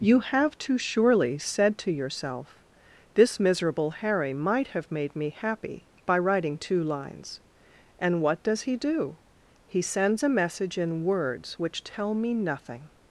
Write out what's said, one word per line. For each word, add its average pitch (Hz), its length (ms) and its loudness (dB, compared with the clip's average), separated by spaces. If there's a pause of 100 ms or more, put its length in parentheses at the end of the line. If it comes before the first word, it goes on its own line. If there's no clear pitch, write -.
You 233 180 6
have 285 360 0
too 254 220 -2
surely 202 580 2
said 208 400 2
to - 140 -4
yourself, 135 720 -6 (480)
This 233 260 6
miserable 170 520 2
Harry 170 420 -2
might 196 360 -2
have - 200 -6
made 147 260 -4
me 151 140 -2
happy - 600 -8 (180)
by 180 100 4
writing 175 400 0
two 180 240 0
lines 147 580 -6 (600)
and 175 200 0
what 156 220 2
does 214 220 -2
he 254 120 -2
do? 247 440 -2 (480)
He 180 160 -2
sends 202 400 0
a 285 60 2
message 185 500 0
in 165 260 -2
words 147 540 -2
which 165 240 -4
tell 214 320 -6
me 226 180 -2
nothing. 151 560 -4 (200)